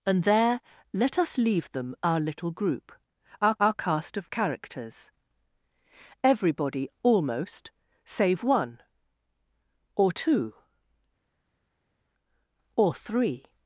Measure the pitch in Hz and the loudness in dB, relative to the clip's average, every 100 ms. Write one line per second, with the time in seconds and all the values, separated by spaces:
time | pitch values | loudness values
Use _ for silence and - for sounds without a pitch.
0 | - 190 196 214 233 240 _ - _ 190 | 0 0 4 4 2 0 _ -20 _ -2
1 | 262 - 330 - 226 190 - 135 123 - | 0 2 0 0 2 0 -2 -8 -8 -2
2 | 170 165 156 - 170 165 202 127 - - | 0 0 -2 -4 -8 -2 -2 -2 -8 -20
3 | _ _ _ - 208 226 208 - 190 156 | _ _ _ -2 0 2 0 0 -2 -2
4 | - 202 - - 190 131 - 135 113 - | -2 -10 -8 -4 -2 -4 -8 -12 -12 -14
5 | - _ _ _ _ _ _ _ _ - | -20 _ _ _ _ _ _ _ _ -20
6 | - - 262 247 180 151 139 135 135 _ | -20 0 2 4 2 0 -2 -2 -8 _
7 | 247 214 143 117 175 - - _ _ _ | 2 2 2 -4 -6 -10 -16 _ _ _
8 | - - 190 180 240 254 123 117 _ _ | -14 0 0 2 2 0 -2 -10 _ _
9 | _ _ _ _ _ _ _ _ _ - | _ _ _ _ _ _ _ _ _ 2
10 | 190 - - 262 110 - _ _ _ _ | 2 2 2 2 0 -10 _ _ _ _
11 | _ _ _ _ _ _ _ _ _ _ | _ _ _ _ _ _ _ _ _ _
12 | _ _ _ _ _ _ _ - 196 - | _ _ _ _ _ _ _ 2 2 0
13 | - 226 233 123 _ _ | -4 0 0 -2 _ _